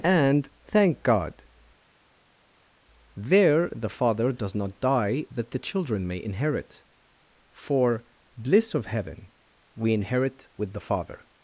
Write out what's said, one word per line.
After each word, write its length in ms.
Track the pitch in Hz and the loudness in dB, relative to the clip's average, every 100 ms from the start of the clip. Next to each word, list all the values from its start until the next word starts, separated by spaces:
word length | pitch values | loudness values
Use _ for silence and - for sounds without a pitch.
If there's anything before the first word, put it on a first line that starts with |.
And, 480 | 165 185 139 147 - _ | 2 4 4 2 0 _
thank 380 | - 214 196 - | 0 2 4 2
God! 400 | - 107 80 - - _ _ _ _ _ _ _ _ _ _ _ _ _ _ _ _ - | 2 2 0 -10 -20 _ _ _ _ _ _ _ _ _ _ _ _ _ _ _ _ -12
there 520 | 107 190 180 151 175 | 2 4 6 4 0
the 160 | 117 110 | -4 -8
father 440 | - 120 110 123 | -2 0 2 -2
does 200 | 127 101 | -2 -4
not 280 | 104 98 - | -4 -6 -4
die 440 | 127 131 104 135 - | 0 0 0 -2 -4
that 200 | 123 113 | -8 -6
the 80 | 127 | -8
children 460 | - 190 151 104 | -6 -6 -2 -2
may 160 | 90 90 | -2 -4
inherit; 640 | - 95 147 113 - - _ _ _ _ _ _ _ | -6 -4 -2 -2 -6 -20 _ _ _ _ _ _ _
for, 500 | - - 139 123 113 - _ _ - | -20 -2 2 2 0 -6 _ _ -10
bliss 380 | 117 196 220 | 2 2 2
of 120 | 135 107 | -4 -2
heaven! 440 | 113 87 73 95 _ _ _ _ - | -6 -6 -12 -18 _ _ _ _ -2
we 160 | 113 | 0
inherit 560 | 110 98 127 131 131 - - | 2 0 0 0 -4 -20 -8
with 160 | 101 | -6
the 80 | 101 | -6
Father. 440 | - 98 85 - _ _ | -4 -4 -4 -12 _ _